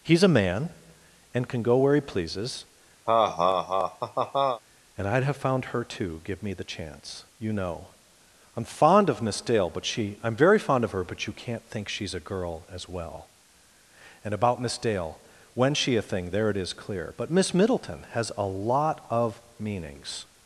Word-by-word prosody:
He's 170 +4 +6
a - - +11
man 110 - +3 0.6
and 125 0 -1
can 125 -5 -3
go 120 +2 +5
where 140 +2 +6
he 150 - +4
pleases, 85 - -5 2.3
and 100 - -3
I'd 130 +4 +2
have 140 -1 -1
found 130 -2 0
her, 120 0 -3
too, 85 -9 -7
give 95 +3 -8
me 100 -3 -5
the - - -10
chance. - - -11
You 110 -1 -4
know. 90 -5 -5 0.7
I'm 115 -1 -5
fond 200 +7 +7
of 110 - +1
Miss 105 -4 -1
Dale, - - +2
but - - -8
she 100 -2 -2
I'm 115 -1 -2
very 210 - +8
fond 135 - +2
of 110 - -2
her 95 -2 -2
but - - -6
you - - -6
can't 115 -2 -9
think 105 -3 -8
she's 100 -4 -4
a 90 - -6
girl 90 -4 -7
as 90 -2 -11
well. 85 -3 -11 1.0
And 105 - -3
about 120 +3 +3
Miss 120 0 -2
Dale, 100 -10 -3 0.4
when 130 +4 +3
she 135 -3 +3
a 105 - +3
thing, 90 -5 -5
there 105 +2 +2
it 100 - -2
is, 90 -3 -3
clear. - - -8
But 120 +4 -6
Miss 190 +2 +3
Middleton 215 +5 +2
has 115 -2 -2
a 105 - -1
lot 120 +11 0
of 115 0 0 0.2
meanings. 85 -10 -8
115 Hz, 180 wpm, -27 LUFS, 95-130 Hz, 2.3 s, a